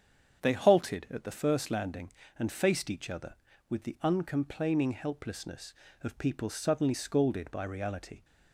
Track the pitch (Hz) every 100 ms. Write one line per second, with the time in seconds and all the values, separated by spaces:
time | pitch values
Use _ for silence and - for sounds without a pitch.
0 | _ _ _ _ 131 123 - 190 - 92
1 | - - 104 - 147 147 - 107 95 90
2 | 87 - - - 110 - 196 175 - 92
3 | - 87 - - _ - _ 117 117 -
4 | 160 185 175 143 143 - 160 156 131 117
5 | 147 147 - - - - - - - -
6 | 120 - 139 - 110 - - 156 143 123
7 | - 143 139 101 82 101 98 95 101 98
8 | - - _ _ _